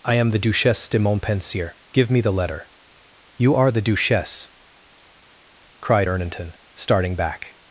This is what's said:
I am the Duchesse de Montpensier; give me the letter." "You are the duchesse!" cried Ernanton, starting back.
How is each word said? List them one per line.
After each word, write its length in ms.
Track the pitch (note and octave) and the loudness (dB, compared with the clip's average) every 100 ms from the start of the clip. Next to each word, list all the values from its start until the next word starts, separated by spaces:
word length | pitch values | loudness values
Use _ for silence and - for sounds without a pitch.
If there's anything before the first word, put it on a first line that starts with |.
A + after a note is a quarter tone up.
I 120 | - | 0
am 160 | A#2+ A#2 | 2 2
the 80 | G#2+ | 2
Duchesse 500 | A2 G#2 B2+ A2+ - | 0 2 2 2 0
de 80 | A#2 | 0
Montpensier; 800 | G#2 G#2 - G2+ - F#2+ E2+ - - | 0 0 -2 -2 -2 -4 -8 -12 -2
give 160 | C3 A#2 | 0 2
me 120 | B2 | 2
the 120 | G#2+ | 0
letter." 380 | F#2+ F2 D2+ - - - - - - - - | -2 -4 -6 -14 -20 -20 -20 -20 -20 -20 0
"You 160 | B2 | 2
are 160 | C#3+ C3 | 4 2
the 140 | A2+ | 2
duchesse!" 680 | G#2+ G#2 - A2 - - - - - - - - - - - - - - - - | 0 0 2 0 0 -4 -6 -12 -20 -20 -20 -20 -20 -20 -20 -20 -20 -20 -20 -14
cried 300 | - G#2+ F#2 | 0 2 2
Ernanton, 480 | F#2 F2 - E2+ - - | -2 -4 -8 -12 -16 -20
starting 420 | - - G2+ F#2 | -10 0 0 0
back. 440 | F2 E2 - - - - | -2 -4 -6 -18 -20 -20